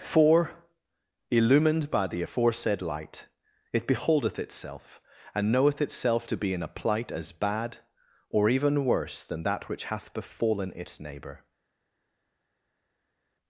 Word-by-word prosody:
For, 165 +1 +4 0.6
illumined 145 +6 +4
by 100 -2 +1
the 85 0 -4
aforesaid 115 -1 +1
light, 75 -3 -6 0.5
it - - -1
beholdeth 155 -3 +1
itself - - -2 0.3
and 105 +1 0
knoweth 145 +4 +3
itself 115 -4 +2
to - - -2
be 100 -2 -2
in 90 - -4
a 80 - -5
plight 110 +3 -2
as 80 0 -3
bad 105 +6 -3 0.5
or 105 0 +3
even 145 +2 +2
worse 125 - 0
than 80 0 -7
that - - -3
which - - -4
hath - - -7
befallen 100 -5 -3
its - - -3
neighbour. 75 -2 -13
115 Hz, 130 wpm, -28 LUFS, 95-145 Hz, 0.6 s, For